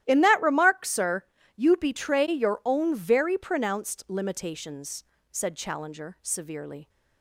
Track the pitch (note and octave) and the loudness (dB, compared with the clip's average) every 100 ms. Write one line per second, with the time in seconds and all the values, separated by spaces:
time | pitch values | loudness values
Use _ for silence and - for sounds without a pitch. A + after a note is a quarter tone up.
0 | - C4+ F#4 A4 D#4 C#4+ F4+ F#4 - - | 4 6 6 6 4 4 4 2 -6 -2
1 | F3+ F#3 _ _ _ - C#4+ F4 D4 - | 0 -2 _ _ _ 0 4 4 2 -4
2 | - C#4 D4+ D#4+ A3 G#3 B3 C#4 E4 C4 | -2 2 2 2 0 0 -2 0 0 -2
3 | E3+ B3 D#4+ F#4 - F4 G#3+ G3+ F#3+ - | 2 2 2 -2 -2 -2 -2 -4 -6 -12
4 | - F#3+ G3 F#3 F3 D#3 D#3+ C#3+ C#3+ - | -8 -6 -4 -6 -8 -10 -12 -12 -12 -14
5 | _ _ _ - F#3+ D#3+ F#3+ D3+ D#3 D#3 | _ _ _ -6 -6 -6 -8 -8 -8 -12
6 | D#3 - - - D#3 D3+ D3 C#3+ D#3 _ | -14 -12 -8 -8 -8 -10 -10 -14 -18 _
7 | _ _ | _ _